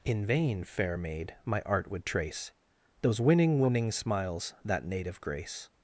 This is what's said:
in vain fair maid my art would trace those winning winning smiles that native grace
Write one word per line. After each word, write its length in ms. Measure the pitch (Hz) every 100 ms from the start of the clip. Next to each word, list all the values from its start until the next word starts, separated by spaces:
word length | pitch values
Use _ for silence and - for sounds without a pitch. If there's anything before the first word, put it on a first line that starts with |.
in 200 | - 110
vain 380 | 101 143 156 98
fair 340 | 87 - 92 85
maid 400 | 85 80 80 -
my 180 | - 107
art 260 | - 98 -
would 160 | 92 -
trace 480 | 90 78 - - _ _ _ _ _
those 180 | 123 110
winning 400 | 120 170 165 147
winning 320 | 131 120 113
smiles 600 | - 110 101 92 87 - -
that 220 | 107 92 69
native 340 | 95 90 87
grace 500 | - 73 - - - _